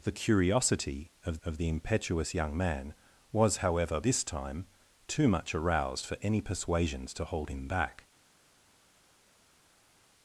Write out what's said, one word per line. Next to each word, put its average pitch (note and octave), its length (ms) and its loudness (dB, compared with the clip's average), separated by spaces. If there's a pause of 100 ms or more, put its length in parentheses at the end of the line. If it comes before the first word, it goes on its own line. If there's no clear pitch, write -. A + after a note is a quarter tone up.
The G#2 80 0
curiosity F#2 1000 2 (140)
of E2 200 -2
of D#2+ 120 -4
the E2 120 0
impetuous E2 680 0
young D2+ 220 -2
man D2+ 380 0 (380)
was, G#2+ 260 4
however, E2+ 420 2
this A2 240 0
time, C#2+ 440 -6 (400)
too D3+ 200 2
much F2+ 260 2
aroused D#2 520 0
for - 160 -6
any G#2 200 0
persuasions E2+ 760 -2
to E2 100 -6
hold D2+ 240 -4
him C2+ 180 -8
back. E2+ 380 -4 (2250)